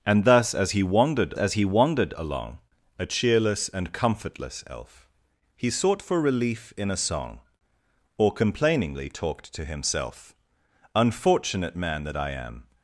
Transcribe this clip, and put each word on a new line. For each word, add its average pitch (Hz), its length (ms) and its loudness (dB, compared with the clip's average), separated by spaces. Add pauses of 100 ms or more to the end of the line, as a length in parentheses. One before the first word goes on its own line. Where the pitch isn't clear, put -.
And 104 200 4
thus 120 280 6
as 92 180 0
he 101 120 2
wandered 110 520 2
as 98 180 -2
he 104 120 2
wandered 113 520 2
along, 69 420 -8 (400)
A 92 80 -4
cheerless 110 640 2
and 90 220 -6
comfortless 117 720 -4
elf, - 420 -16 (480)
He 120 140 -2
sought 190 320 0
for 175 180 -2
relief 123 560 -2
in 101 140 -4
a 95 60 -2
song, 60 440 -6 (800)
Or 208 140 6
complainingly 123 760 0
talked - 440 -6
to 80 100 -10
himself: 71 720 -6 (600)
"Unfortunate - 800 2
man 80 280 -4
that 73 120 -8
I 71 160 -4
am! 60 380 -12 (140)